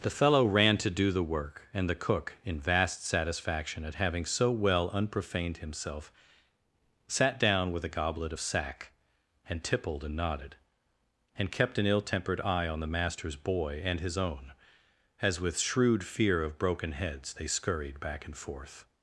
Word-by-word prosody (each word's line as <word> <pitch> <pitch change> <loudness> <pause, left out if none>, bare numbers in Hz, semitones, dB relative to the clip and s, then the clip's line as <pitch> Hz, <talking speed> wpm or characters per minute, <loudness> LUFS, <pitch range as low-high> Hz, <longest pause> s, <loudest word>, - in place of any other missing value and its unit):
The - - 0
fellow 145 -2 +6
ran 105 -1 +7
to - - +1
do 100 +2 +2
the 95 -1 +1
work 75 -3 -5
and 95 -2 0
the 90 - -2
cook, - - -1
in 80 - -5
vast 90 +4 +2
satisfaction 80 -1 -2
at 80 +2 -8
having 85 -3 0
so 120 +10 +3
well 100 -7 +3
unprofaned 100 -5 -2
himself, 75 -2 -8 1.0
sat 130 0 +3
down 95 -6 +4
with 85 -2 -4
a - - -3
goblet 80 +1 -3
of 80 - -7
sack - - -3 0.6
and 85 -1 -5
tippled 80 -1 -2
and 75 0 -6
nodded, 80 -2 -4 0.8
and 95 -3 -2
kept 125 - +1
an 105 -1 +3
ill 105 0 +4
tempered 95 -2 -2
eye 90 -4 0
on 80 0 -4
the 80 - -4
master's 85 -1 -2
boy 75 -2 -3
and 90 -2 0
his 90 +1 -4
own, 75 -8 -4 0.7
as 90 -3 +1
with 85 -2 -1
shrewd 125 -4 +4
fear 95 -8 +2
of 75 0 -6
broken 85 -3 -1
heads 70 -6 -6
they - - -8
scurried 70 -2 -2
back - - -7
and - - -13
forth. - - -12
85 Hz, 175 wpm, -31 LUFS, 80-100 Hz, 1.0 s, ran